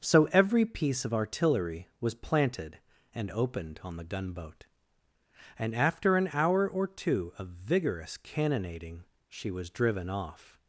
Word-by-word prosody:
So 155 -2 +8
every 200 +5 +7
piece 140 - -2
of 115 - -4
artillery 105 - 0
was 115 -1 -2
planted 125 - -1 0.3
and 110 -4 -5
opened 100 -9 -3
on 90 -2 -9
the 85 - -9
gunboat, 90 -3 -8 0.9
and 110 0 -3
after 165 - +4
an 185 -2 +1
hour 180 +7 +4
or 190 0 -1
two 90 - -2
of 95 -2 -9
vigorous 95 - -2
cannonading 85 - -4 0.2
she - - -7
was 90 -1 -7
driven 100 -4 0
off. 95 -5 -8
115 Hz, 140 wpm, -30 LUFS, -, 0.9 s, So